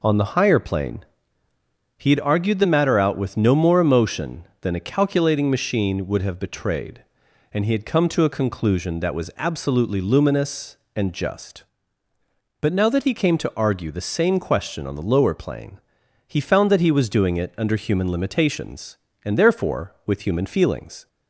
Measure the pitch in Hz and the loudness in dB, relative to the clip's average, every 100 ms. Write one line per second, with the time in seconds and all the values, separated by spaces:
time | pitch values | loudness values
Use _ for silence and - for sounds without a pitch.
0 | 110 104 104 175 208 143 - 80 67 58 | 2 2 2 2 4 4 2 -4 -4 -8
1 | - _ _ _ _ _ _ _ _ _ | -16 _ _ _ _ _ _ _ _ _
2 | 139 143 143 170 180 196 196 151 143 110 | 0 0 2 0 0 0 2 2 4 4
3 | 98 95 95 - 110 143 165 180 165 127 | 2 0 -4 2 4 4 4 4 4 4
4 | 110 - 67 65 - _ 92 87 - - | 2 -2 -8 -10 -18 _ -4 -4 -4 -2
5 | 196 180 165 151 143 127 - 120 101 98 | 0 2 2 2 0 -2 -2 -2 0 -2
6 | 95 101 98 90 95 - 107 78 - - | -2 -2 -2 -4 -8 -6 -4 -4 -6 -16
7 | _ _ _ _ _ 107 104 110 - 160 | _ _ _ _ _ -4 0 -2 0 0
8 | 170 - 156 - 131 - 110 92 87 82 | 2 2 0 0 -4 0 0 0 -2 -4
9 | 87 73 82 - 156 160 - 123 120 98 | -4 -4 -8 -6 -6 -4 0 0 0 -2
10 | 92 135 143 143 143 - - - _ - | 2 2 4 0 -2 -8 -14 -20 _ -4
11 | 98 87 87 - - - _ _ _ _ | -4 -4 -6 -8 -18 -20 _ _ _ _
12 | _ _ _ _ _ _ 151 185 220 269 | _ _ _ _ _ _ -2 2 2 2
13 | 269 233 185 165 - - 107 92 80 78 | -2 0 0 2 -2 0 0 0 -4 -6
14 | - - 170 185 - 107 - - 69 71 | -6 -2 0 0 0 -2 -2 -10 -8 -8
15 | 90 135 117 78 - 57 55 98 _ _ | 0 2 2 0 -10 -12 -14 -20 _ _
16 | _ _ _ 151 - 196 208 190 175 143 | _ _ _ -6 2 2 4 4 4 2
17 | 113 110 95 87 90 - 110 107 - 95 | 2 2 2 0 -4 -4 -2 -2 0 0
18 | 92 87 95 - 151 - 53 64 - - | 0 -2 -4 0 -2 -2 -10 -12 -16 -20
19 | _ _ 104 110 220 - 85 64 90 _ | _ _ -4 2 2 2 -4 -4 -8 _
20 | - 101 - 85 98 190 160 67 - - | -4 -2 -2 -2 -2 0 0 0 -8 -20
21 | - _ | -20 _